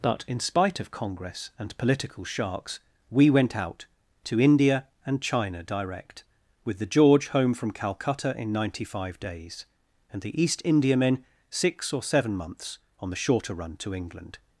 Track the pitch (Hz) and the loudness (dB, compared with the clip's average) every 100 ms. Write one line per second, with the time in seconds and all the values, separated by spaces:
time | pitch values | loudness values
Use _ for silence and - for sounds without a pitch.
0 | 127 110 - 123 - 170 196 - - - | 0 -2 -6 -6 0 2 2 0 -10 -8
1 | 107 90 90 - - - 101 - 120 135 | -8 -8 -10 -12 -16 -12 -12 -2 0 0
2 | 135 - 113 - 101 - - - _ _ | -4 -10 -10 -6 -4 -6 -10 -16 _ _
3 | _ 117 147 139 135 104 85 - - _ | _ 6 8 6 4 -2 -8 -10 -20 _
4 | _ _ - 113 139 147 139 135 - _ | _ _ -2 4 6 8 6 2 -4 _
5 | - 135 - 123 101 87 85 101 95 92 | -6 -4 -2 -2 -2 -6 -6 -4 -4 -8
6 | - - _ _ _ _ - 95 107 147 | -14 -20 _ _ _ _ -8 -6 0 6
7 | 147 143 - 139 127 120 113 - 104 98 | 8 8 4 2 2 2 -4 -4 -6 -4
8 | - 139 135 120 110 110 107 - 110 104 | -6 -4 -4 -4 -4 -2 -4 -6 -10 -8
9 | 92 87 - 85 85 - - _ _ _ | -8 -10 -12 -12 -14 -16 -20 _ _ _
10 | _ 98 104 151 170 - 180 156 135 131 | _ -10 -6 0 0 0 2 4 4 4
11 | 127 131 _ _ _ - 185 - - 135 | 4 0 _ _ _ -2 -2 -2 -6 -6
12 | - 147 120 98 82 90 - - _ _ | 0 0 0 -4 -6 -12 -14 -16 _ _
13 | 95 90 - 117 - 87 82 82 104 92 | -8 -4 2 2 0 -10 -10 -10 -8 -8
14 | 87 85 85 - _ _ | -8 -12 -18 -20 _ _